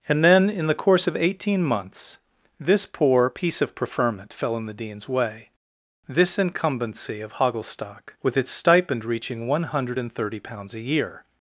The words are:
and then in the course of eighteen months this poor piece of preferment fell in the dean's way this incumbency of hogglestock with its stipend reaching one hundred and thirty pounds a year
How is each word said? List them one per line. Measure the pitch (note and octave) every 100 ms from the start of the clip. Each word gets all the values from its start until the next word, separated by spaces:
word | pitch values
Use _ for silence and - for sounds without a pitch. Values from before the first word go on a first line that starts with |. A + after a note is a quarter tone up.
| -
and | D3+
then | D#3+ F#3 G3
in | G#3 D#3
the |
course | D3+ - F#3 F3+
of |
eighteen | D#3+ F3 G3 G#3 G3
months | E3 G#2+ F#2+ - - - _ _ _ _
this | D3 G#3
poor | - - C#3+ B2+ B2
piece | - F3 -
of | C#3
preferment | - B2 - A#2+ G2+ F#2+
fell | - B2+ A#2
in | A2
the |
dean's | G#2+ A2 G#2 A#2
way | C3 A#2 G#2+ - _ _ _ _ _ -
this | C3+ F3+ -
incumbency | F#3 - D#3+ B2+ A#2 G#2 - G#2+
of | G#2+
hogglestock | - C3 A2+ - - G2+ G2+ - _
with | C3+ C3+
its | B2
stipend | - - F3+ F3+ B2
reaching | A2 A#2 - A#2 A#2
one | D3+
hundred | D3+ C#3+ B2 B2
and | A#2+
thirty | - G#2+ G#2
pounds | - A2 G2
a | A2+
year | A#2 D3+ G2 - _ _